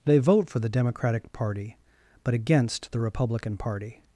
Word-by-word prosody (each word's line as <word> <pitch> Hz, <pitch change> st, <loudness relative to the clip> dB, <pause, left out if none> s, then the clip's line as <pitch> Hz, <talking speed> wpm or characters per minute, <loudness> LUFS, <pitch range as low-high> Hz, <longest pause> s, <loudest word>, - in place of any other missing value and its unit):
They 150 Hz, -1 st, +7 dB
vote 185 Hz, +6 st, +5 dB
for 125 Hz, -, -2 dB
the 115 Hz, 0 st, -2 dB
Democratic 120 Hz, -1 st, 0 dB
party, 105 Hz, -1 st, -6 dB, 0.5 s
but 125 Hz, -, 0 dB
against 120 Hz, 0 st, +2 dB
the 120 Hz, -, -3 dB
Republican 115 Hz, -1 st, -2 dB
party. 105 Hz, +1 st, -7 dB
115 Hz, 160 wpm, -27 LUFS, 110-125 Hz, 0.5 s, They